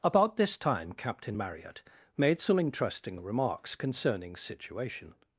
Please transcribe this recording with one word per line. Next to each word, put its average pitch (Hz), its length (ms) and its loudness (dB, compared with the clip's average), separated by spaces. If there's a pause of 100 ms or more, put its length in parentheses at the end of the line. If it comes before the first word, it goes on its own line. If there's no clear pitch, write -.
About 202 320 6
this - 220 2
time 90 360 0
Captain 110 440 -4
Marryat 90 460 -8 (340)
made 147 240 4
some 190 180 4
interesting 110 640 -2
remarks 107 540 -2
concerning 98 600 -2
situation. - 760 -10 (240)